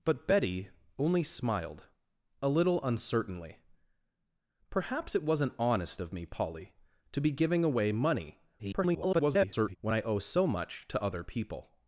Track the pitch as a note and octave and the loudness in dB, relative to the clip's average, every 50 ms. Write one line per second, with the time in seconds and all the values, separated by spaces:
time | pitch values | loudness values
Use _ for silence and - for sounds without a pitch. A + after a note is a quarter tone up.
0 | _ D#3+ D3+ B2+ - - F#3+ G3+ C#3+ F#2 F#2 F#2 G2 - - _ _ - _ - | _ 0 0 0 2 2 2 4 4 0 -2 -4 -6 -8 -16 _ _ -20 _ -2
1 | C#3+ E3 F3+ F3+ D#3 - - - B2 A#2+ G#2+ F#2 E2 D#2 D2+ - - _ _ _ | 0 2 2 2 0 0 -4 -2 0 0 0 0 -2 -6 -10 -14 -18 _ _ _
2 | _ _ _ _ _ _ _ _ - C#3 C#3+ D#3+ F3 F3+ F3 - - B2+ A#2 A2+ | _ _ _ _ _ _ _ _ 0 2 4 4 4 4 2 2 2 0 0 0
3 | - - - A#2 - - F#2 F2 E2 D#2+ - _ _ _ - _ _ _ _ _ | -2 0 0 0 0 -2 -8 -8 -10 -12 -16 _ _ _ -20 _ _ _ _ _
4 | _ _ _ _ _ _ _ _ _ _ _ _ _ _ - F#3+ F3+ - B3+ D4+ | _ _ _ _ _ _ _ _ _ _ _ _ _ _ -4 -4 -2 -2 -6 -6
5 | E4 - - F#3+ D3+ D3+ D#3 C#3+ C#3+ B2+ - - A#2 A#2+ A#2 G2+ F2+ F#2+ - - | -6 -2 -4 -2 0 0 0 2 0 -2 -2 -2 0 2 2 2 0 -4 -6 -6
6 | F2+ E2 F#2+ F2 E2+ - - - G2+ E2 E2 D#2+ E2+ - _ _ - _ _ _ | -8 -8 -6 -8 -8 -10 -4 -4 -4 -4 -4 -10 -12 -14 _ _ -20 _ _ _
7 | _ _ - C#3+ C#3+ D3+ C#3 B2 D#3+ D#3+ F3 E3+ E3+ D#3 B2+ A#2+ G#2 G#2+ G#2+ A2 | _ _ -6 -2 0 0 2 2 2 2 2 2 2 2 2 2 2 2 2 2
8 | C3 D#3+ D#3 G#2 D#2+ D2 - _ _ _ _ _ G#2 G2 G2 - F#3 F3 F3 D#3+ | 2 2 0 0 -4 -8 -16 _ _ _ _ _ -8 -4 -2 0 2 2 0 2
9 | F3 F#3 F#3+ E3+ C#3+ D3 C3 G3+ F#3+ G2 - A2+ A2 G2 G2 _ - A2 A2 A2 | 0 2 2 4 4 4 4 4 2 2 2 0 0 0 -2 _ -2 0 0 0
10 | - A#2 G#2+ G2+ - - - F3+ F#3+ E3 G#2 F2+ E2 - - - - - - - | 0 0 -2 -2 -2 0 2 2 2 2 2 -2 -2 -6 -10 -16 -12 -6 -4 -2
11 | G#2 G2+ F2+ F2 E2 - - A#2+ G#2+ - D#2 C2+ - _ _ _ _ | -2 -2 -4 -4 -8 -6 -6 -6 -6 -6 -8 -10 -10 _ _ _ _